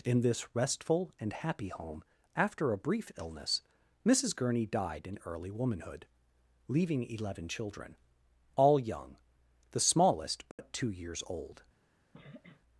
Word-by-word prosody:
In 120 0 +4
this 120 -2 +1
restful 160 +8 +1
and 110 -2 -4
happy 155 -4 -4
home, 80 -4 -10 0.3
after - - +2
a 105 - 0
brief 205 - -2
illness, 80 -3 -1 0.4
Missus 255 -1 +6
Gurney 120 -5 +1
died 85 -7 -3
in 95 +3 -10
early 85 +3 -8
womanhood, 110 -6 -4 0.6
leaving 155 0 +2
eleven 110 -7 -7
children, 105 +3 -7 0.6
all 140 +2 +8
young, 115 -3 -7 0.5
the - - -2
smallest - - +5
but - - -19
two 125 -3 -2
years 85 -3 -7
old. - - -10
115 Hz, 125 wpm, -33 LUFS, 95-135 Hz, 0.6 s, all